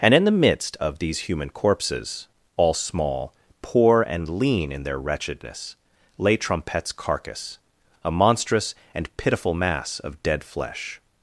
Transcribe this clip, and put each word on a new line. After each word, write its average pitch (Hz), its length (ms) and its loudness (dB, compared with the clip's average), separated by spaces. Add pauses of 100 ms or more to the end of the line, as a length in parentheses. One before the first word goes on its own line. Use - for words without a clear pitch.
And 117 140 6
in 180 100 6
the 214 140 4
midst 110 380 2
of 76 200 -4
these 80 320 -4
human 73 220 -2
corpses, - 720 -2 (320)
all 82 160 4
small, 69 600 -4 (280)
poor 117 400 6
and 85 260 -2
lean 92 440 0
in 69 120 -8
their 69 160 -4
wretchedness, 67 760 -8 (420)
lay 104 200 2
Trompette's - 540 -4
carcass, - 680 -8 (440)
a 85 60 -2
monstrous 104 640 2 (220)
and - 220 -8
pitiful 95 380 0
mass 85 440 -2
of 73 240 -12
dead 76 220 -2
flesh. - 560 -10 (220)